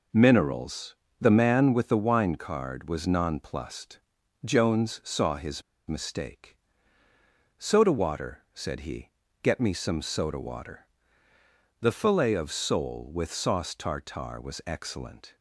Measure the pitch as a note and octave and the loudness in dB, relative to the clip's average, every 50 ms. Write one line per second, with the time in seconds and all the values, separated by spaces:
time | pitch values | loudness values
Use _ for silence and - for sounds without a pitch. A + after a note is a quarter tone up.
0 | _ _ - A2 A#2 C3 B2+ G#2 D#2 C#2 C2 B1 B1+ - - - - - - _ | _ _ 6 8 8 8 8 6 4 2 -2 -4 -8 -10 -10 -12 -14 -16 -18 _
1 | _ _ _ _ - A#2 G#2 A2+ A#2 A#2+ A#2+ B2+ C#3 C#3 A#2+ A#2+ A2+ - A#2+ G#2+ | _ _ _ _ 4 6 6 8 6 6 4 4 4 4 4 2 2 2 0 0
2 | G#2 A#2 A#2 A#2 G#2+ F2+ D#2 - - - E2 C#2 C2 C2 C2 C2 - D2+ E2+ D#2+ | 2 2 2 2 2 0 -2 -4 -6 -8 -8 -6 -6 -8 -10 -10 -6 -6 -6 -2
3 | D#2+ F2+ F2+ F2 F2 E2 D#2+ C#2 - - - C#2 B1 - - - - _ - _ | 0 2 2 2 2 0 -2 -6 -8 -8 -8 -8 -8 -10 -14 -16 -16 _ -20 _
4 | _ _ _ _ _ _ _ _ - A2+ - A#2+ A2+ A2+ A2 A2 A2+ A2 - - | _ _ _ _ _ _ _ _ -6 2 2 4 4 4 2 2 0 -2 -6 -12
5 | _ - - - G#2+ E2 D2 C#2+ D2+ D2+ C#2+ - - _ _ _ _ - D#2 - | _ -8 -2 0 0 0 0 -2 -6 -8 -8 -8 -14 _ _ _ _ -8 -8 -6
6 | - - - - D2 A#1+ - _ - - _ _ _ _ _ _ _ _ _ _ | -6 -8 -8 -8 -10 -10 -12 _ -20 -20 _ _ _ _ _ _ _ _ _ _
7 | _ _ _ _ _ _ _ _ _ _ _ _ - - - G#3 A3 G3 D3+ G#2 | _ _ _ _ _ _ _ _ _ _ _ _ -2 2 4 6 6 6 4 2
8 | F#2 D#2 D2 C#2 C2+ B1 C#2 - _ _ _ - - - C2 B1+ C#2 D#2 B1+ A#1 | 0 -2 -2 -4 -8 -12 -12 -16 _ _ _ -10 -8 -8 -8 -6 -8 -10 -10 -10
9 | - _ _ _ _ _ _ _ - B2+ A2+ - B2 G#2 F2 - - - F2 D#2 | -12 _ _ _ _ _ _ _ 0 0 0 2 0 -2 0 -2 -4 -4 -4 -4
10 | D2 - - - E2+ D#2 C#2 C2+ B1+ A#1+ A#1+ A#1+ - - - - _ _ _ _ | -4 -6 -4 -4 -4 -4 -4 -6 -10 -10 -12 -12 -14 -16 -18 -18 _ _ _ _
11 | _ _ _ _ _ _ _ _ _ _ _ _ _ _ _ _ - A#2 - - | _ _ _ _ _ _ _ _ _ _ _ _ _ _ _ _ 0 0 0 2
12 | - G#3+ G3+ F#3 C#3 A2+ G#2+ F2 D#2 D2 - - - - A#2+ F2 C#2+ B1 A#1+ A#1 | 2 2 4 4 4 2 2 0 -2 -4 -6 -6 -4 -2 -2 -2 -2 -4 -8 -10
13 | A#1+ C2+ D#2 E2+ E2 - - - - B2+ G2+ F2+ D#2+ - - - - F2+ D2+ C#2+ | -12 -8 -4 -4 -4 -4 -6 -4 -2 -2 -2 -2 -4 -6 -12 -8 -6 -6 -6 -6
14 | _ - - E2 C2 A#1+ A#1+ A#1+ B1 C2+ - - - F2 D#2+ - - - - D2 | _ -10 -10 -10 -10 -8 -10 -10 -10 -12 -12 -10 -8 -8 -8 -8 -10 -12 -10 -10
15 | B1 A1 G1+ - - - _ _ | -12 -12 -14 -20 -20 -20 _ _